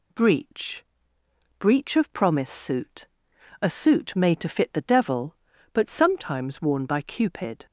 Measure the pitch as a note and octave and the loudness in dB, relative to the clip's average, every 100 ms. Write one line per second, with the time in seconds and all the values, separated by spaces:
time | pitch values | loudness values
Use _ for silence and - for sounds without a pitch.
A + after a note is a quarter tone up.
0 | _ - A3+ D3+ - - - - _ _ | _ 0 2 2 -2 -14 -12 -12 _ _
1 | _ _ _ _ _ _ G3+ C4+ - D#4 | _ _ _ _ _ _ 2 2 2 0
2 | D4+ - F#3+ D3+ C3+ - - B2+ - - | -2 0 2 2 -2 -6 -4 -4 -6 -18
3 | - _ _ _ - - F#3 - D#4 C4 | -20 _ _ _ -20 -4 -2 2 4 2
4 | - F#3+ F3+ E3 D#3+ - - D#3 - B3 | 0 0 2 2 -2 -2 -2 -2 2 2
5 | F#3+ B2 C#3 _ _ _ _ - A3 - | 2 -4 -4 _ _ _ _ -2 -2 2
6 | E4+ F#4+ - C3 C3 - D3+ C#3 C3 D3 | 2 2 -4 -6 -6 -4 -2 -2 -2 -4
7 | - - A3 - A2+ A2+ - | -4 -4 -4 -4 -10 -10 -18